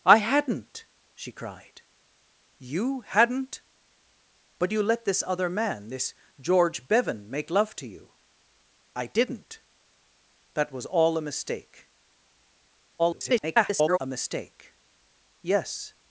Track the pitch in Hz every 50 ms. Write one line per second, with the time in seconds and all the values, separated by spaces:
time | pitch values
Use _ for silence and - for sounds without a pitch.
0 | _ 175 202 226 202 214 262 294 294 277 196 127 107 _ _ - - _ _ _
1 | _ _ _ - - 123 113 - 123 104 95 95 - - _ - _ _ _ _
2 | _ _ _ _ _ _ _ _ _ _ _ _ 131 123 139 175 226 262 277 254
3 | - - - 202 233 233 247 269 262 - - - _ _ _ _ _ _ _ _
4 | _ _ _ _ _ _ _ _ _ _ _ _ 175 180 208 214 202 208 233 226
5 | - 202 185 - - - 185 175 185 175 180 202 226 208 131 104 104 110 131 127
6 | - - - _ _ _ _ - 123 151 185 185 175 170 160 - - _ 214 240
7 | 226 180 123 104 101 104 123 147 151 - 165 196 214 208 - - 143 113 95 80
8 | - _ _ _ _ _ _ _ _ _ _ _ _ _ _ _ _ _ _ 127
9 | 127 120 _ 220 247 - 139 98 - _ - - _ _ _ _ _ _ _ _
10 | _ _ _ _ _ _ _ _ _ _ _ 151 147 - 135 127 117 - 185 170
11 | 160 165 160 160 156 151 143 - - - 127 139 - _ - - - _ _ _
12 | _ _ _ _ _ _ _ _ _ _ _ _ _ _ _ _ _ _ _ -
13 | 170 170 - - - - 254 220 - 165 160 240 202 - 196 - 151 165 180 175
14 | 135 131 131 123 - - - 139 95 - _ - - - _ _ _ _ _ _
15 | _ _ _ _ _ _ _ _ - 170 196 190 - - - - - - _ _
16 | _ _